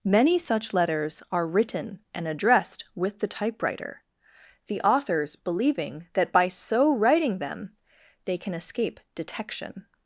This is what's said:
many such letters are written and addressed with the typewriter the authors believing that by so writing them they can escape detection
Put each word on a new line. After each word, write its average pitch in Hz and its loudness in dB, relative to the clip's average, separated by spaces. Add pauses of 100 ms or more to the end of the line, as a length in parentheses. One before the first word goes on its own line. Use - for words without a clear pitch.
many 254 6
such 220 -2
letters 160 0 (100)
are 175 0
written 190 -2 (120)
and 165 -4
addressed 190 2 (100)
with 190 -2
the 202 -2
typewriter - -6 (640)
the 202 -6
authors 196 0
believing 170 -2
that 175 2
by 180 6
so 240 2
writing 254 2
them 170 -8 (520)
they 180 -2
can 180 -6
escape - -4 (140)
detection - -10 (200)